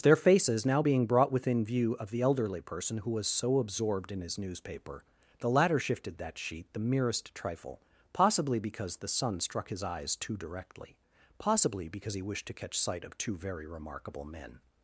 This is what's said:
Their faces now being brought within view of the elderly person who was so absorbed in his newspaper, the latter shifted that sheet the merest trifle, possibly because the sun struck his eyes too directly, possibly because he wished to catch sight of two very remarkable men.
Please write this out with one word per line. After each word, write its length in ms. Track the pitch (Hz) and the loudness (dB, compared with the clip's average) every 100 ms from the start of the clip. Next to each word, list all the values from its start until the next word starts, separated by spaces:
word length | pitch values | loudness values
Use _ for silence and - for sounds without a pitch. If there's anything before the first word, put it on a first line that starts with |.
Their 120 | 143 | 8
faces 500 | 151 185 190 - 113 | 8 8 8 6 2
now 160 | 120 139 | 4 4
being 280 | 151 131 113 | 4 4 6
brought 240 | 123 135 | 6 6
within 340 | 131 131 120 | 4 2 2
view 300 | 107 123 117 | 2 2 2
of 160 | - 104 | 0 -4
the 100 | 117 | 2
elderly 400 | 127 131 107 90 | 2 4 0 -2
person 380 | - 82 - 110 | -6 -6 -4 -4
who 120 | 113 | -2
was 160 | 113 101 | -2 -2
so 320 | - 120 135 | -2 2 2
absorbed 540 | 113 95 110 95 90 | 0 -2 -2 -2 -4
in 80 | 98 | -8
his 180 | 85 - | -6 -6
newspaper, 640 | 95 90 - 76 - 69 _ _ _ _ | -6 -8 -10 -10 -10 -14 _ _ _ _
the 100 | 120 | 0
latter 300 | 131 175 147 | 2 4 2
shifted 400 | - 113 - 82 | 0 -4 -4 -8
that 200 | 82 - | -10 -8
sheet 300 | - 82 - | -10 -10 -10
the 80 | 107 | -4
merest 520 | 113 135 123 110 - | 0 2 0 -2 -6
trifle, 480 | - 98 85 65 65 _ _ _ | -8 -8 -6 -12 -16 _ _ _
possibly 480 | - 196 214 143 117 | 2 2 4 0 0
because 380 | 104 - 95 - | -2 -6 -8 -6
the 100 | 98 | -6
sun 320 | - 127 90 | -2 -2 -2
struck 300 | - 113 - | -4 -6 -6
his 160 | 95 | -6
eyes 320 | 95 85 69 - | -4 -6 -6 -6
too 180 | - | -4
directly, 640 | 101 82 90 - - - _ _ _ _ _ | -6 -6 -10 -12 -16 -16 _ _ _ _ _
possibly 480 | 202 220 143 101 82 | 0 2 2 -2 -6
because 260 | 98 110 | -6 -6
he 100 | 98 | -4
wished 240 | 95 98 - | -4 -6 -8
to 40 | |
catch 240 | 95 95 - | -10 -6 -4
sight 280 | - 90 | -2 -4
of 120 | - - | -8 -8
two 200 | - 90 | -6 -6
very 300 | 95 85 78 | -6 -8 -8
remarkable 580 | 82 78 69 - 71 | -10 -10 -10 -10 -10
men. 340 | 73 80 62 64 _ _ | -10 -12 -14 -18 _ _